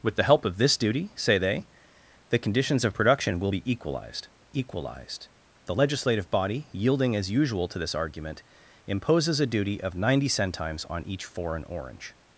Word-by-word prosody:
With 110 -2 -1
the - - +3
help 145 0 +6
of 95 -4 -2
this 135 +5 +6
duty, 135 - -1
say - - +4
they, 95 0 -1 0.6
the 120 - +3
conditions 130 +4 +1
of 115 -4 +1
production 110 -5 +3
will 100 0 0
be 100 -2 -2
equalized 75 - -5 0.2
equalized. - - -7 0.4
The - - -4
legislative 130 - +1
body, 105 +10 -1
yielding 125 +3 +2
as 100 -1 -2
usual 110 -10 +1
to - - -8
this - - -3
argument, 80 -1 -6 0.4
imposes 155 +10 +2
a 145 - +4
duty 100 -4 -2
of 95 -1 -5
ninety 135 +9 +3
centimes 85 -7 -2
on 85 -2 -7
each 95 -2 -8
foreign 80 -3 -6
orange. 65 -1 -11
105 Hz, 170 wpm, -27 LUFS, 90-135 Hz, 0.6 s, help